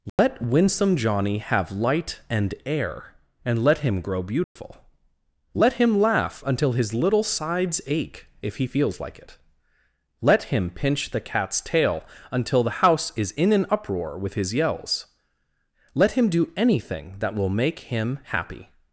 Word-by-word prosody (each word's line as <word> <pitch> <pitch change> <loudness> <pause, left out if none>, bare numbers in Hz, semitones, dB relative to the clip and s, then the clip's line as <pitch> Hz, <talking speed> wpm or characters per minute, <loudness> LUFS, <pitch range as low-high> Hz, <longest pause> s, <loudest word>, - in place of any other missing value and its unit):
Let - - +1
winsome 185 - +3
Johnny 105 -4 0
have 95 -3 -1
light 130 - -1
and 105 -3 -1
air, 145 -1 -4 0.3
and 115 -2 0
let 150 +4 +5
him 115 -11 0
grow 95 0 -4
beautiful; 130 - -5 0.8
let 250 - +4
him 235 -4 +3
laugh 220 +1 +2
until 135 0 +1
his 120 -3 -1
little 195 - +3
sides 180 -3 -1
ache, 150 +3 -4 0.2
if 105 +1 -6
he 130 - -2
feels 140 +3 -1
like - - -10
it; - - -22 0.9
let - - +5
him 90 -2 -1
pinch 140 +8 -1
the - - -2
cat's - - -1
tail - - 0 0.3
until 125 0 +2
the 115 - -3
house 165 -2 +4
is 105 -5 -1
in 180 +8 +2
an 200 -3 +4
uproar 100 - -3
with 100 +1 -6
his 100 0 -2
yells 160 +4 -1 0.9
let - - +4
him 240 -5 +3
do 170 -1 +1
anything 115 - 0
that - - -3
will 100 -2 0
make 130 - 0
him 120 +4 -4
happy. - - -5
135 Hz, 160 wpm, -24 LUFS, 105-175 Hz, 0.9 s, let